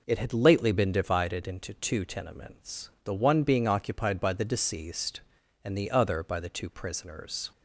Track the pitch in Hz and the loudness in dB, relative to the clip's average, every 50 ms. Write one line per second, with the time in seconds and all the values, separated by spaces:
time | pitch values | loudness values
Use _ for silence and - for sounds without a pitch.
0 | _ - 117 - 127 123 - 117 120 156 170 - 110 113 98 95 101 95 92 98 | _ -2 -2 -2 -2 -2 0 6 8 8 8 8 6 2 2 4 2 2 2 0
1 | 90 - 95 90 87 85 90 90 90 95 92 92 - - 90 _ - - 131 110 | 2 2 2 2 2 0 -4 -6 -6 -8 -10 -10 -10 -12 -10 _ -4 -2 -2 -2
2 | 90 - - - - 82 78 - - - - - _ - - - - - _ _ | -2 -4 -8 -10 -10 -10 -12 -14 -14 -16 -18 -18 _ -14 -14 -14 -14 -18 _ _
3 | _ 104 98 95 117 139 156 160 147 147 135 123 117 107 101 101 - - 107 - | _ -6 -2 2 4 4 4 6 4 4 4 4 4 4 2 2 0 -4 -6 -2
4 | 117 104 98 95 - 95 92 101 110 110 123 113 - - 107 80 80 85 82 - | 0 0 0 2 0 0 0 0 -2 -2 -2 -2 -2 -4 -4 -6 -10 -8 -8 -6
5 | - - - - - _ _ _ _ _ _ _ _ 104 98 98 101 - - 131 | -8 -8 -8 -10 -20 _ _ _ _ _ _ _ _ -6 -4 -4 -4 0 2 2
6 | 113 92 90 80 82 - 87 85 82 85 - - - 85 _ - - 92 80 - | 2 2 0 -2 -2 -4 -6 -6 -6 -8 -8 -8 -8 -8 _ -8 -8 -8 -8 -8
7 | - 85 78 - - - - - - - _ _ | -10 -12 -14 -14 -12 -10 -8 -8 -8 -10 _ _